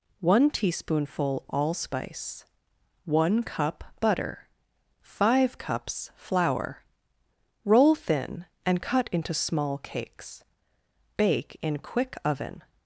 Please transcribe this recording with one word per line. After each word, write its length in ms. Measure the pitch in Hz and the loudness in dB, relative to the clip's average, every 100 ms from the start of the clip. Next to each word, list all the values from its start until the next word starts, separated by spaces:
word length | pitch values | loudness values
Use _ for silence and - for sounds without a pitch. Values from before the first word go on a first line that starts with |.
| _ _ | _ _
One 300 | 175 214 294 | 4 6 4
teaspoonful 960 | - 185 - - 156 147 - 139 135 - | 4 0 -2 -2 -2 -2 -2 -2 -2 -4
allspice. 960 | 139 151 170 - 131 - - - - _ _ _ _ _ _ | -2 -2 -4 -6 -6 -6 -10 -12 -14 _ _ _ _ _ _
One 380 | - 156 160 226 | -2 2 2 2
cup 400 | 226 - 151 - - - | -2 -2 -2 -4 -18 0
butter. 500 | 220 190 - - - _ _ _ _ _ | 0 2 -2 -8 -18 _ _ _ _ _
Five 560 | - - 208 262 262 - | -20 0 2 4 2 -2
cups 540 | - 123 - - - | -4 -4 -4 -12 -14
flour. 680 | _ - 185 170 131 - - _ _ _ _ _ _ _ _ | _ -2 0 2 0 -4 -10 _ _ _ _ _ _ _ _
Roll 300 | 202 226 294 | 4 6 6
thin 500 | 311 - 147 - - 180 _ | 4 0 -2 -2 -10 -12 _
and 160 | - 180 | -2 0
cut 280 | - 254 254 | 0 -2 0
into 220 | 175 160 | -4 -2
small 440 | 156 - 156 143 139 | -4 -2 -2 -2 -4
cakes. 680 | - 131 117 - - - _ _ _ _ _ _ _ - | -6 -8 -8 -16 -18 -20 _ _ _ _ _ _ _ 0
Bake 400 | 208 127 - - | 2 2 -2 -6
in 180 | 156 147 | -4 -4
quick 360 | - 240 262 - | -4 -4 -4 -4
oven. 400 | 151 135 - - - _ | -4 -2 -6 -10 -20 _